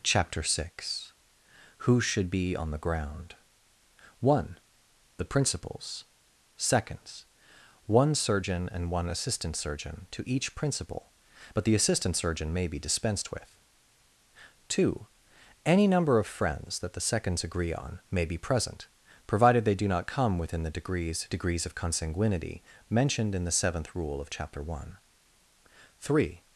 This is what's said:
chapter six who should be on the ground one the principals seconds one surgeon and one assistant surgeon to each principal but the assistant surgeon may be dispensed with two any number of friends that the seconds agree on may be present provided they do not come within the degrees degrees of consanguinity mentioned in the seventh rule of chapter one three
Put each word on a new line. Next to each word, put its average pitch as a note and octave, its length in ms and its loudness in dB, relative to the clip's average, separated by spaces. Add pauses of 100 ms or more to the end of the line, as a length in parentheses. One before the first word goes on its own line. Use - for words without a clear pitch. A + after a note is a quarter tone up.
chapter - 380 2
six - 720 -4 (680)
who B2 220 4
should F#2+ 300 0
be F#2 240 0
on D#2 160 -4
the D2+ 80 -6
ground D#2 560 -4 (840)
one A#2 400 2 (580)
the E2+ 80 -4
principals - 800 -2 (520)
seconds - 680 -2 (600)
one C3+ 300 6
surgeon F#2 580 0
and F2 160 -4
one E2+ 200 0
assistant - 460 -4
surgeon D#2 540 -8
to - 160 -10
each C3 300 -4
principal - 560 -6 (420)
but G#2 120 -2
the A2 100 6
assistant - 400 2
surgeon D#2+ 380 -2
may F2+ 160 0
be D2 100 -6
dispensed - 540 -2
with - 200 -12 (1160)
two - 400 2 (560)
any G3 240 6
number E3+ 280 6
of G#2 100 4
friends - 520 -4
that F2+ 140 -6
the - 80 -8
seconds F#2+ 420 0
agree E2+ 300 -2
on - 260 -8 (100)
may F2+ 160 2
be E2 120 -4
present - 500 -2 (400)
provided A#2+ 380 6
they G#2 100 4
do G2+ 140 0
not F#2 180 0
come A2+ 320 2
within E2 240 -2
the D#2+ 80 -2
degrees E2 580 -4
degrees E2+ 380 -2
of F2 80 -8
consanguinity E2 880 -2 (260)
mentioned A2+ 460 2
in F2+ 120 0
the E2 120 0
seventh E2+ 380 -2
rule D2 260 -4
of C#2+ 80 -10
chapter - 320 -8
one D2 360 -8 (1000)
three A2 440 0 (140)